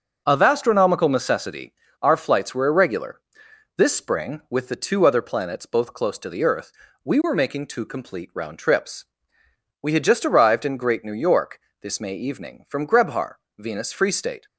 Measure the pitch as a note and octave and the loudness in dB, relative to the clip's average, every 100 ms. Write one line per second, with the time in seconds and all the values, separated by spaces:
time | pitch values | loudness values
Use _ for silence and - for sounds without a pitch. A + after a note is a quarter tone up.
0 | _ _ - C#3+ G#3+ D4 B3 G3+ F#3 E3+ | _ _ 0 4 4 4 2 4 4 4
1 | E3 C3 - G#2+ G2+ C#2+ B1+ _ _ _ | 2 0 0 -2 -2 -12 -16 _ _ _
2 | C3+ D#3+ - A2 F#2+ B2+ C#3 D#3+ F3 G2 | 2 2 2 0 0 -2 0 2 2 0
3 | A#1+ - _ _ - - _ - C#4+ - | -6 -14 _ _ -20 -20 _ 0 2 2
4 | - G2 F2+ D3+ _ B2 B2 A#2+ - G3+ | -4 -4 -4 -10 _ -4 -4 -8 -4 4
5 | D#3+ B2 - A#2 F2+ F2 - A#2 A#2+ - | 4 4 -2 -6 -4 -8 -2 -2 -2 -4
6 | A2 - F#2+ F2 D3+ E2 - _ - _ | -4 -4 -10 -2 0 -2 -8 _ -20 _
7 | B2+ A#3+ E4 G3+ C3 C#3 C#3+ - A2 C3+ | -2 0 2 0 -2 -4 -8 -8 -8 -10
8 | - F#2 E2+ F2+ D#2 E2 - C#3 - - | -10 -10 -8 -8 -8 -4 0 0 0 -18
9 | - _ _ _ _ _ _ _ D3+ D#3+ | -20 _ _ _ _ _ _ _ -2 0
10 | E3 A#3+ D#4 E3+ A2+ A#2 C#3+ C3+ B2 A2+ | 2 0 4 6 6 4 -2 -2 -2 -2
11 | G#2+ G#2+ E3 C3 - - _ _ G#2 - | -4 -4 2 2 0 -14 _ _ -12 -8
12 | G2+ F#2+ B2+ A#2+ D2 B1 _ D3 D3 A#3 | -8 -6 -8 -8 -14 -18 _ -6 2 2
13 | F#3 A2+ - - _ - A2 G#2 A2 - | 2 -2 -6 -10 _ -12 -8 -6 -8 -2
14 | G#3 - G2 C2+ _ | -2 -2 -6 -8 _